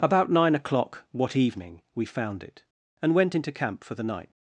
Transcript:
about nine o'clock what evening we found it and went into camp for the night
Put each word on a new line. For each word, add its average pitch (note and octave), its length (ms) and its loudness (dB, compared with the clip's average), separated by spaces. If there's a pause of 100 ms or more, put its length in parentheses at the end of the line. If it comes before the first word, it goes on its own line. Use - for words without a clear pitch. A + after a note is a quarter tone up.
about F#3 280 4
nine E3 240 4
o'clock - 560 -2
what B2 240 -2
evening G2+ 480 -2 (100)
we A2+ 120 -2
found G#2+ 360 -6
it - 220 -18 (400)
and D#3+ 100 2
went F3+ 220 2
into D3+ 160 -2
camp A2 320 -4
for - 120 -10
the A2+ 80 -6
night F#2+ 260 -6 (180)